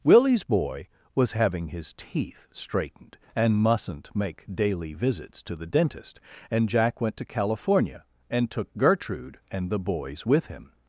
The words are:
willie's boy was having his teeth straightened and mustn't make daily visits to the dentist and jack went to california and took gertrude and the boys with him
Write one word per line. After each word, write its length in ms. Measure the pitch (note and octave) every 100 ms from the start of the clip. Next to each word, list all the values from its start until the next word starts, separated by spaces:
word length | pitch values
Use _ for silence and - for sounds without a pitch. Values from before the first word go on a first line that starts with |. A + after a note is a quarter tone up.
willie's 400 | C#3 A3 C4+ A#3+
boy 440 | - G#2 C#2+ C2+ - _ _
was 200 | - B2
having 340 | A2 G#2 F2 E2+
his 260 | E2+ D#2+
teeth 540 | - - E3 - - _
straightened 680 | - - G2 D2+ _ - - _
and 200 | - A2+
mustn't 600 | G#2 A2 A#2 - D#2 -
make 300 | G#2 G2 - -
daily 400 | F#2 G#2 F2+ D#2+
visits 500 | D2+ B2+ F#2 C2 -
to 140 | - E2
the 100 | E2
dentist 540 | C#3+ E3 - - - - - -
and 200 | A2+ A2
jack 320 | A2+ A#2 -
went 140 | A2+ -
to 80 | B2
california 760 | A#2+ G2+ A2 - G3 F#2 - _ _ _
and 200 | B2 A#2+
took 200 | - F#2+ G#2
gertrude 640 | C3+ F#3+ - F#2+ - - _
and 180 | G2 F#2
the 100 | G#2
boys 460 | F#2 E2+ C#2 D2 A2
with 200 | D3+ -
him 260 | A#1+ - _